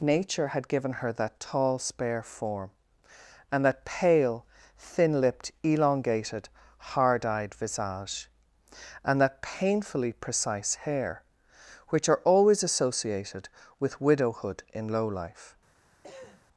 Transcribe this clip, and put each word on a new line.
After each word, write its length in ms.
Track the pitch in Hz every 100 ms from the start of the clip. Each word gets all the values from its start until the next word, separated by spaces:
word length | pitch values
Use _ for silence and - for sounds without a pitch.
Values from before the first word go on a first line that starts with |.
Nature 460 | 147 151 190 - 143
had 180 | 143 127
given 260 | 143 127
her 200 | - 123
that 260 | 113 110 _
tall, 380 | - 139 131 131
spare 460 | - - 120 117
form, 480 | 110 - 110 101 95 _ _ _ _ - - - _
and 120 | 139
that 220 | 135 -
pale, 600 | - - 180 160 127 117 _ _ -
thin 460 | _ - - 165 147
lipped, 300 | 131 - - _
elongated, 880 | 160 156 147 139 120 110 107 110 - _ - _
hard 440 | - 143 127 123
eyed 300 | 117 107 104
visage, 720 | - 113 - 101 92 98 - - _ _ _ _ - - -
and 160 | - 135
that 220 | 135 -
painfully 680 | - - 190 208 202 143 120
precise 640 | - - - 123 104 -
hair, 500 | - 151 143 104 - _ _ _ - - - -
which 200 | 160 -
are 120 | 151
always 380 | 170 190 208 202
associated 840 | 175 - 131 - 113 101 98 98 - - - _
with 220 | 135 -
widowhood 640 | 143 147 120 113 101 92 -
in 140 | 110 110
low 180 | 113
life. 500 | 110 95 85 - - _ _ _ _ _ - 539 508 _ _